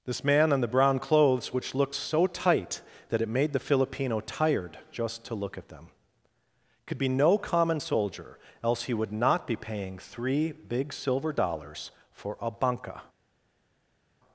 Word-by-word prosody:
This 125 - -4
man 145 +2 +5
in 140 -2 +3
the 120 - +1
brown 135 +3 +4
clothes, 140 -4 +3
which 130 0 -3
looked 140 0 +1
so 155 +4 +2
tight 180 - +1 0.3
that 115 -1 0
it 115 - -1
made 140 +6 +1
the 135 - +2
Filipino 135 -4 0
tired 110 - -1
just 115 -1 -5
to 120 - -6
look 100 -2 -6
at - - -12
them, - - -17 1.0
could - - -6
be 135 - +1
no 150 +10 +5
common 170 -5 +1
soldier, 105 -7 -3 0.2
else 115 0 0
he 120 - -2
would 110 -2 -2
not 120 +11 +2
be 115 - 0
paying 105 -4 -7
three 135 +10 -2
big 140 -2 -5
silver 135 +4 -1
dollars 75 - -3 0.2
for 105 +1 -8
a 115 - -2
"banca." 125 +1 -3
130 Hz, 165 wpm, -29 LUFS, 115-145 Hz, 1.0 s, man